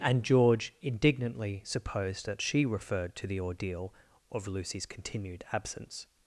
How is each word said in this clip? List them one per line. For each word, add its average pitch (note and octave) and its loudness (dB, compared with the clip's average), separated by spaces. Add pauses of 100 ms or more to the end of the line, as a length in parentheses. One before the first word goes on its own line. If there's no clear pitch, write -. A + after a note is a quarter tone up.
And B2+ 4
George A#2+ 6
indignantly A#2+ 0
supposed G2 -4
that G2+ -6
she D3 2
referred G2 -2
to - -8
the G2 -2
ordeal F2+ -4 (380)
of G2+ -6
Lucy's F#2+ -6
continued F#2+ -8
absence. - -6 (200)